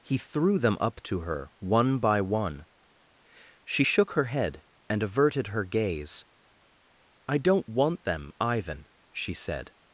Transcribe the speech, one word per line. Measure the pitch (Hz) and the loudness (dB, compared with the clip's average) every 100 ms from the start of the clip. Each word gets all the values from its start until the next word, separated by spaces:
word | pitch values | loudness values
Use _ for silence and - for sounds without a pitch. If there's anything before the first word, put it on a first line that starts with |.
He | - 135 | -2 -4
threw | - 147 175 196 | -2 0 2 4
them | 117 104 | 2 2
up | 110 - | -2 -2
to | - 92 | -4 -4
her | 82 76 69 _ | -2 -6 -6 _
one | 92 113 127 135 | 2 4 4 2
by | 113 104 | 2 2
one. | 95 107 95 71 78 _ _ _ _ _ _ - - _ | 2 0 -2 -6 -14 _ _ _ _ _ _ -20 -20 _
She | - - | -8 0
shook | 135 - 202 | 2 2 2
her | - 131 | 0 0
head | 135 90 71 _ _ _ | 0 -2 -4 _ _ _
and | 107 | -2
averted | 104 110 147 143 101 | 0 2 2 2 -4
her | 110 92 | -4 -2
gaze. | 110 107 78 73 - - _ _ _ _ _ _ _ _ _ - | 0 0 -2 -2 -4 -4 _ _ _ _ _ _ _ _ _ -4
"I | 143 | 0
don't | 165 190 - | 2 2 0
want | 113 147 175 | 0 0 0
them, | - 80 71 - | -4 -6 -8 -4
Ivan," | 117 117 82 73 69 _ _ | -2 -2 -4 -10 -12 _ _
she | - - | -10 -6
said. | 85 - 71 62 _ _ | -6 -4 -6 -8 _ _